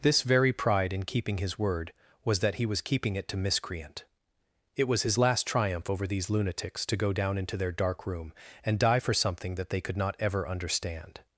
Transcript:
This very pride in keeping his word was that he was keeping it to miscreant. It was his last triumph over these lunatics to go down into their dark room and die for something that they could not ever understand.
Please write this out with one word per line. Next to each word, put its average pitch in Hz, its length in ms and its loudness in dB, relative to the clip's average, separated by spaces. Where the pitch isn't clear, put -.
This 147 220 4
very 131 280 6
pride 98 420 2
in 95 100 -2
keeping 104 340 -2
his 95 220 -4
word 87 340 0
was 104 140 2
that 101 160 2
he 120 100 0
was 104 160 0
keeping 113 340 0
it 95 140 -6
to 101 80 -4
miscreant. 92 680 -2
It 135 120 2
was 120 160 2
his 110 140 2
last 123 280 4
triumph 98 460 0
over 98 180 0
these 95 220 -2
lunatics 101 560 -2
to 107 120 -2
go 101 140 0
down 98 260 0
into 95 200 -4
their 92 140 -2
dark 92 360 -2
room 82 260 -6
and 107 140 2
die 117 200 4
for 113 140 0
something 92 420 -2
that 92 160 -6
they 95 100 -2
could 92 160 -6
not 98 220 -2
ever 98 280 0
understand. 87 760 -6